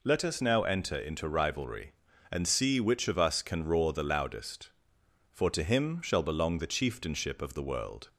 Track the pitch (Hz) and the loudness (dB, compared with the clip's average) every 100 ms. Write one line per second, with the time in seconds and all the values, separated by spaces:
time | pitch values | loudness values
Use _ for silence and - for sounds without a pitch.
0 | 127 151 175 - 123 113 87 95 - 71 | 2 2 0 0 4 4 4 0 0 -4
1 | 76 78 80 78 76 71 65 53 - _ | -4 -4 0 2 2 0 -8 -10 -12 _
2 | _ _ - 90 87 - 131 131 107 120 | _ _ -6 -2 0 2 2 2 2 2
3 | - 87 80 - - 85 80 82 80 78 | 0 2 2 2 -2 -4 2 2 2 0
4 | 73 73 67 57 - - - _ _ _ | 0 0 -2 -8 -12 -14 -18 _ _ _
5 | _ _ _ - 90 85 80 127 151 170 | _ _ _ 0 0 0 2 2 2 -4
6 | - 90 78 78 82 85 78 - 127 110 | 0 0 2 0 2 0 -2 0 -2 -2
7 | 87 76 71 67 69 73 67 64 50 52 | -6 -4 -4 -6 -8 -6 -4 -4 -6 -10
8 | - | -16